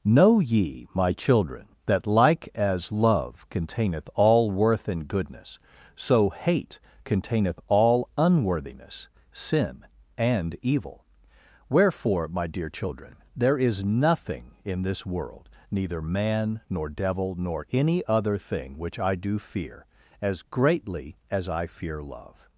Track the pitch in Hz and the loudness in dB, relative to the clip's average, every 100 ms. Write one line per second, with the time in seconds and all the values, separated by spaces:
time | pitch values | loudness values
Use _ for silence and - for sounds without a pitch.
0 | 107 120 196 226 131 110 82 64 - 92 | 6 6 8 6 4 2 0 -4 -6 0
1 | 92 90 - 120 80 64 - _ - 98 | 0 0 2 2 2 -6 -16 _ -2 0
2 | 107 110 131 165 - - 101 92 - 107 | 2 4 4 2 -6 -2 0 0 -4 0
3 | 113 98 62 - - - 82 - 107 78 | 2 2 -2 -12 -8 -6 -6 -2 -2 -2
4 | - - 104 117 113 95 110 110 - 85 | -6 2 4 6 2 2 2 2 -2 -6
5 | 76 98 90 67 - - _ - - - | -4 -4 -4 -10 -18 -20 _ -20 -20 -16
6 | - 120 101 - - 175 - - - - | 2 4 4 0 -2 -2 -4 -20 -20 -20
7 | - 98 - 113 95 - _ 101 117 123 | -2 -2 0 0 0 -4 _ 4 4 2
8 | - - 170 175 101 85 67 65 - - | -2 0 2 4 2 -2 -4 -16 -18 -18
9 | - _ _ - - 156 92 65 - _ | -18 _ _ -14 -2 0 -2 -6 -20 _
10 | _ - 117 113 85 - 120 143 73 - | _ -2 0 0 -2 -4 -2 -2 -4 -18
11 | _ _ _ _ _ _ _ 143 196 - | _ _ _ _ _ _ _ 4 4 2
12 | 117 92 78 90 85 90 80 - 95 64 | 0 0 -2 -4 -4 -4 -6 -6 -8 -8
13 | 67 - _ - 123 143 127 101 98 113 | -16 -20 _ 0 0 2 2 0 0 2
14 | 147 165 - 67 - - 101 92 92 95 | 2 0 -4 -10 -10 -12 -6 -4 -2 -4
15 | 95 87 62 - - - - 98 95 85 | -4 -6 -6 -12 -20 -20 -6 -4 -2 -4
16 | 78 95 107 110 110 110 _ 90 78 76 | -2 -2 0 0 -2 -4 _ -4 -4 -2
17 | 95 95 95 90 90 78 - 127 151 175 | -2 -2 -4 -4 -4 -4 -2 0 2 0
18 | - 110 104 101 - 92 67 71 85 - | 0 0 0 -4 -4 -8 -6 -8 -8 -2
19 | 95 95 101 104 - 104 73 57 - _ | -2 -2 -2 -4 -4 -6 -6 -12 -20 _
20 | _ _ 101 92 - 123 135 170 104 85 | _ _ -4 -4 -6 0 2 0 -4 -8
21 | 69 - _ 98 90 82 85 - 85 78 | -10 -18 _ -4 -2 -4 -6 -8 -8 -8
22 | 71 60 - _ _ | -10 -14 -16 _ _